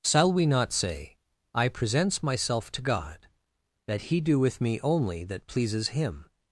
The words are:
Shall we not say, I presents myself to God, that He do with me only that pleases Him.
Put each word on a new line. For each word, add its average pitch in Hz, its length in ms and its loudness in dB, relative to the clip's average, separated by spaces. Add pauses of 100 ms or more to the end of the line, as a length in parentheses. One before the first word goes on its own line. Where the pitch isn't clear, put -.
Shall 175 300 4
we 175 120 4
not 131 280 2
say, 78 440 -4 (360)
I 120 140 2
presents 127 560 0
myself 123 480 -2
to - 100 -8
God, 85 460 -4 (580)
that 104 180 -4
He 170 180 0
do 151 180 2
with 131 220 2
me 113 200 0
only 117 440 0
that 95 220 -10
pleases 110 420 -2
Him. 98 360 -4 (260)